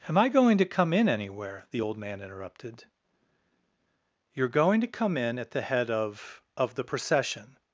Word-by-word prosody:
"Am 170 +1 0
I 220 +6 +6
going 250 -5 +6
to 190 - +4
come 180 -2 +1
in 220 +5 +5
anywhere?" 100 - -5
the 120 -3 -3
old 110 -1 -3
man 100 -2 -9
interrupted. 95 +4 -14 1.5
"You're 130 -1 -1
going 175 - +4
to 240 - -2
come 215 -8 -2
in 120 -1 -2
at 120 - -10
the - - -2
head 125 -2 -1
of 110 -2 -5
of - - -1
the - - -4
procession! - - -2
120 Hz, 180 wpm, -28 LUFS, -, 1.5 s, I